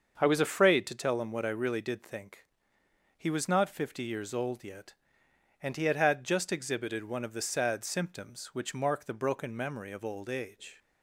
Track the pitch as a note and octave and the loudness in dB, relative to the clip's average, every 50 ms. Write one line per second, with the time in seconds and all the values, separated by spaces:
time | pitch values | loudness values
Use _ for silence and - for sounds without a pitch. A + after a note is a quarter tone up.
0 | _ _ _ - D3 D3 D3+ D3+ D#3 - - - G3 F#3+ E3+ C3 - - B2+ A#2 | _ _ _ 2 4 4 6 4 2 0 4 6 8 8 8 6 2 -2 -10 -2
1 | - C#3 B2 A#2+ A#2 A2 A2 A#2 A2+ A2 A2 A2 B2 B2+ A#2+ A2+ G#2+ B2 A#2+ A2 | 0 0 0 0 -2 -2 -2 -2 -2 -2 0 0 0 0 0 0 -2 -2 -6 -6
2 | - - - G#2 G2 G2+ - - _ _ _ _ _ _ _ _ _ _ _ _ | -6 -10 -10 -10 -10 -12 -20 -20 _ _ _ _ _ _ _ _ _ _ _ _
3 | _ _ _ _ - E3 D#3 D#3 C#3 - F3+ F#3+ G3+ F#3+ - - D3+ C3+ - - | _ _ _ _ -2 -2 0 0 2 4 4 4 4 2 0 -4 -4 -4 -2 -6
4 | B2 A#2 A2+ G#2+ G#2 G2 A#2+ A#2+ B2 B2 B2 A2+ - G2+ F#2+ G2 G#2 - - _ | -4 -2 -2 -4 -4 -2 -2 -2 -2 -2 -4 -6 -10 -14 -14 -14 -16 -20 -20 _
5 | _ _ _ _ _ _ _ _ _ _ _ _ - C#3 B2+ D3 D#3+ D#3 D3+ D3 | _ _ _ _ _ _ _ _ _ _ _ _ -6 -6 -4 2 2 2 4 6
6 | D#3+ D3+ C#3+ C3+ B2+ - F3 F#3 F3+ - F#3+ D3 C3 C3+ C3 A#2 A#2+ A2 A2+ A2 | 6 4 4 4 0 0 0 0 2 -2 -4 -4 -2 -2 -2 -2 0 -2 -4 -4
7 | G#2+ G#2 A#2+ B2 A#2+ A2+ A2 A2+ - - - C#3+ B2 A#2+ A2+ A2 - - - F3+ | -4 -4 -4 -4 -4 -4 -4 -4 -4 -2 0 2 2 2 2 0 -4 -4 -2 -2
8 | F3 F3+ - - G2 A2 A#2+ - - - _ B2+ A#2+ - - C3 C3+ C#3+ D3 - | -2 -4 -6 -12 -12 -12 -12 -14 -16 -8 _ -6 -6 -6 -4 -2 0 0 0 -2
9 | - - A#2 G#2+ C3 C#3 C3+ - - B2 A2+ A#2 B2+ C#3+ D3 A#2 G2 G2 G2+ G2 | -4 -10 -6 -2 0 0 0 -2 -4 -8 -6 -6 -6 -6 -6 -8 -8 -10 -10 -6
10 | A2 A2 G2+ G2 G2+ A#2 B2+ C3 A#2 F#2+ G#2 _ - - - - _ _ _ _ | -6 -6 -6 -6 -6 -4 -4 -4 -6 -8 -12 _ -18 -18 -18 -20 _ _ _ _